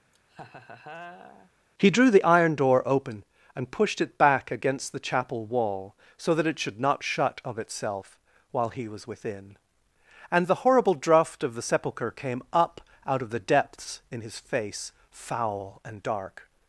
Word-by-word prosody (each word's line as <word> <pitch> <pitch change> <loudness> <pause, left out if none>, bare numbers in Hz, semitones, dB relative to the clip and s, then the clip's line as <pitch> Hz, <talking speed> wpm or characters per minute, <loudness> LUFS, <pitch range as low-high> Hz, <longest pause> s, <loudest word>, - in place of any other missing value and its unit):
He 200 - +7
drew 250 +4 +7
the 195 -6 +7
iron 170 -2 +6
door 130 -3 +4
open 135 -6 -2 0.3
and 130 -2 -8
pushed 215 -2 0
it - - -3
back 140 -3 +5
against 135 -2 -3
the 140 - -7
chapel 125 -3 -3
wall, 105 -4 -3 0.2
so 170 - 0
that 165 0 +1
it 160 - -2
should 100 - -5
not 140 +3 0
shut - - -1
of - - -9
itself, 100 -3 -7 0.3
while 115 -1 -1
he 120 -1 -9
was 105 +1 -14
within; 100 -2 -11 0.7
and 175 +1 +3
the 185 - +1
horrible 245 -7 +5
draught 160 +3 +3
of - - -2
the 120 - -9
sepulchre - - -2
came 130 -2 -7
up 170 -1 +1 0.2
out 135 -1 -1
of 130 - -7
the 120 +1 -5
depths 95 - -1
in - - -10
his - - -12
face, 100 -3 -6 0.2
foul 100 -4 -6
and 105 -3 -15
dark. - - -7
130 Hz, 160 wpm, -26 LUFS, 110-160 Hz, 0.7 s, He